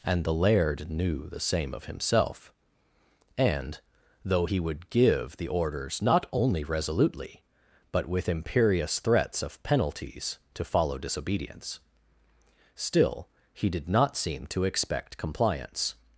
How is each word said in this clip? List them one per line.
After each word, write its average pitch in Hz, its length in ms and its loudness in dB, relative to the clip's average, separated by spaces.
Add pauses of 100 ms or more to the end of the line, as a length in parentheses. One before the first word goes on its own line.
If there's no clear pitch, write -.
And 90 200 0
the 82 100 2
laird 82 560 2
knew 80 400 -2
the - 100 -10
same 76 340 -2
of - 120 -10
himself, - 640 0 (880)
and, 73 420 0 (460)
though 90 200 4
he 90 180 2
would 82 300 -4
give 87 460 4
the 82 120 -6
orders 73 520 -4
not 147 320 2
only 107 320 2
resolutely, 80 800 -2 (480)
but 80 160 0
with 90 220 -2
imperious 87 720 2
threats 110 420 0
of - 200 -10
penalties - 760 -2 (160)
to - 100 -6
follow 73 340 0
disobedience, 78 840 -6 (920)
still - 540 2 (240)
he - 160 -2
did 80 200 -2
not 120 280 4
seem 73 300 -6
to 92 180 -2
expect - 520 -4
compliance. 80 800 -4 (200)